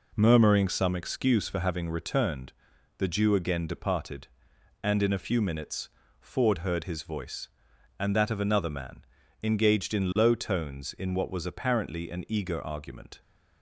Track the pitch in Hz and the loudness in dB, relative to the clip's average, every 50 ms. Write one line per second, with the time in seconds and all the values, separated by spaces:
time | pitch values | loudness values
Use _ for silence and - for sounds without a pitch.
0 | _ _ - - 104 113 120 120 113 107 104 101 98 92 - - 95 90 92 87 | _ _ 0 4 6 8 8 8 8 6 6 4 4 0 0 0 0 0 0 -2
1 | 85 - - - - 131 123 104 - - - 95 87 92 85 90 85 82 80 82 | -6 -8 -10 -2 0 2 2 2 0 -2 -6 -2 -2 -2 -2 -2 -4 -4 -4 -4
2 | - - - 139 123 92 76 65 64 64 _ _ _ _ _ _ _ _ _ _ | -6 -2 -2 0 0 0 -2 -6 -10 -14 _ _ _ _ _ _ _ _ _ _
3 | 98 90 82 101 107 107 104 98 85 92 87 85 85 80 82 - - 101 92 82 | -4 -2 0 2 4 4 4 2 2 0 -2 -2 -2 -4 -6 -4 -2 -2 -2 -2
4 | - - 71 69 - _ _ _ _ _ _ _ _ _ _ _ - 104 104 104 | -2 -6 -12 -12 -12 _ _ _ _ _ _ _ _ _ _ _ -2 0 2 2
5 | 101 98 98 95 - - 123 120 107 90 80 80 80 - - - - - _ _ | 2 2 0 -2 -2 0 0 0 0 0 -2 -4 -6 -8 -10 -10 -10 -12 _ _
6 | _ _ _ _ _ - - 135 123 110 101 82 85 98 87 87 85 92 82 78 | _ _ _ _ _ -6 0 2 4 4 2 2 0 0 0 0 -2 -4 -8 -8
7 | - - 78 71 64 - - - - _ _ _ _ _ _ _ _ _ _ - | -6 -8 -8 -8 -8 -10 -12 -14 -14 _ _ _ _ _ _ _ _ _ _ -4
8 | 98 101 101 107 107 - 113 98 101 101 107 104 82 80 73 69 65 62 - 55 | -2 0 2 2 2 2 0 -2 0 2 2 0 0 -2 -6 -6 -10 -12 -16 -18
9 | - _ _ _ _ _ _ _ - 110 110 101 110 107 107 104 - - - 101 | -20 _ _ _ _ _ _ _ -2 -2 2 4 4 4 4 4 0 -2 0 0
10 | 95 90 92 104 110 120 120 113 - - 101 87 80 71 67 69 69 - - - | 0 2 2 4 4 4 4 2 0 -2 -2 -2 -2 -4 -8 -10 -10 -12 -10 -6
11 | 95 92 90 92 90 - 92 90 80 87 - - - 127 123 113 90 - - 85 | -4 -2 0 -2 -2 -2 -4 -4 -4 -6 -8 -4 -2 0 0 0 -2 -4 -6 -8
12 | 85 - - 90 - - 110 107 95 87 85 78 - 78 76 76 71 71 64 55 | -6 -6 -6 -8 -6 -2 -2 -2 -2 -2 -4 -4 -4 -6 -8 -8 -8 -12 -14 -14
13 | 53 - - - _ _ _ _ _ _ _ _ | -16 -18 -20 -20 _ _ _ _ _ _ _ _